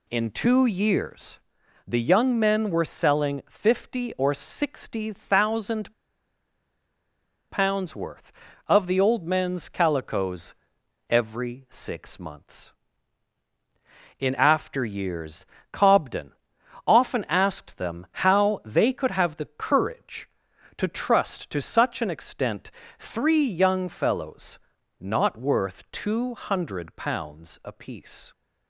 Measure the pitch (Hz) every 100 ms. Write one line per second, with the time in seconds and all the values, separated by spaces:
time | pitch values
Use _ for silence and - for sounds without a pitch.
0 | _ 117 113 - 240 254 254 185 214 160
1 | 80 - - - _ _ _ _ - 120
2 | 117 190 262 240 214 214 214 170 160 -
3 | 156 147 143 143 - - 208 240 - 254
4 | 247 - 139 143 - - 294 - - 226
5 | 214 202 - 196 214 226 208 220 208 _
6 | _ _ _ _ _ _ _ _ _ _
7 | _ _ _ _ _ - 196 196 185 104
8 | 85 73 - - - - - 196 180 185
9 | 196 233 165 185 180 180 - - 165 143
10 | - 101 95 90 - - _ _ _ _
11 | _ 117 110 110 123 127 131 - - 82
12 | - - 85 73 _ - - _ _ _
13 | _ _ _ _ _ _ _ _ _ -
14 | - _ 131 127 139 156 - 139 120 101
15 | 98 85 78 - - - _ - 196 196
16 | 135 90 71 _ _ _ _ - - 214
17 | 254 233 - 170 196 - - - 90 85
18 | 90 - 190 202 208 208 110 123 233 254
19 | 254 185 175 151 147 - - 269 110 82
20 | _ - - _ _ _ - - 185 -
21 | - 214 117 - - 147 - - 247 -
22 | 214 160 - - 123 101 - - - -
23 | - 220 294 320 277 165 185 185 185 -
24 | 131 98 78 - - - _ _ _ _
25 | 95 113 196 110 131 120 98 - - -
26 | 208 226 254 233 - 185 160 95 85 -
27 | 147 117 76 76 82 - 101 - - 113
28 | - - - _ _ _